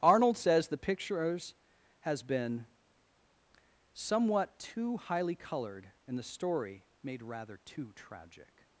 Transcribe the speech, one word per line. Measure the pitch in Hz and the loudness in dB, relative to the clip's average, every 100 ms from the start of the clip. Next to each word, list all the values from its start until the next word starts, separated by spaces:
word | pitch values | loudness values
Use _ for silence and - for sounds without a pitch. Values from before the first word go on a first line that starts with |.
Arnold | 160 214 247 233 | 10 8 6 4
says:" | 180 165 156 | 6 4 4
The | 143 | -2
pictures | - 190 - 185 165 175 - - _ _ _ _ | -2 -4 -2 0 0 -2 -8 -18 _ _ _ _
has | 165 143 | -4 -4
been | 127 131 120 117 113 _ _ _ _ _ _ _ _ - _ _ _ | -2 -2 0 -6 -8 _ _ _ _ _ _ _ _ -20 _ _ _
somewhat | - - 214 226 208 185 _ | -14 -2 2 4 2 0 _
too | - - 240 240 | -12 -6 -4 -6
highly | - 175 175 | -2 -2 0
colored, | 170 - 151 110 98 98 _ - | -4 -6 -4 -4 -10 -16 _ -8
and | 123 | -8
the | |
story | - - 180 165 104 98 _ _ | -8 -6 -2 -2 -4 -10 _ _
made | 139 127 | -12 -10
rather | 113 113 110 101 | -10 -10 -12 -16
too | - - 120 | -14 -12 -12
tragic." | - - 92 85 - - _ _ _ | -14 -18 -18 -18 -20 -20 _ _ _